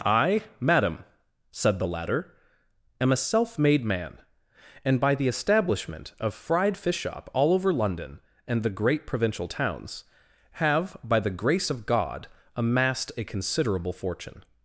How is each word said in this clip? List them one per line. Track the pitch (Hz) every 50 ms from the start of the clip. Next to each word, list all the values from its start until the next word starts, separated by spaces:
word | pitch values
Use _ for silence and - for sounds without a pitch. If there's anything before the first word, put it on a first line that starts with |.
| -
"I, | 104 107 113 127 170 202 214 - - - _
Madam," | 117 143 175 151 107 87 80 - - - _ _ _ _ _ _ _ _
said | _ - - 113 95 90
the | -
latter, | 87 85 82 82 87 110 147 185 - _ _ _ _ _ _ _ _ _ _ _ _ _ _
"am | 127 131
a | 135
self | 160 - - - 226 233 233 -
made | - 147 147 147 143 117
man, | 107 95 90 85 67 - - _ _ _ _ _ _ _ - - - - - _
and | 131 131 123
by | 135 139 143
the | 135 139
establishment | 127 120 - - - 208 220 190 143 104 - - - 80 78 - - _ _
of | 113 110 -
fried | - - - 165 175 196 208 196
fish | - - 175 175
shop | - - - - - - - -
all | 127 139 160 185
over | 190 185 190 175
London | 123 110 101 90 82 80 67 71 - _ _ _ _ _
and | - 120 117 107
the | 113
great | 95 95 104 120 147 151 -
provincial | - - 117 113 113 104 - 92
towns, | 87 - - 139 110 78 58 53 - - - - _ _ _ _ _ _ _ _ _
have, | _ - 160 151 147 160 185 190 - - -
by | 110 117 113
the | 95 104
grace | 92 87 101 127 165 190 - -
of | 143 117 104
God, | - 120 113 87 69 60 71 - - - _ _ _ _
amassed | 120 117 117 120 127 131 131 131 - - - -
a | - 107
considerable | - - 101 92 - - - 147 120 98 90 85 90
fortune." | 87 - - 92 87 - - - - - - _ _ _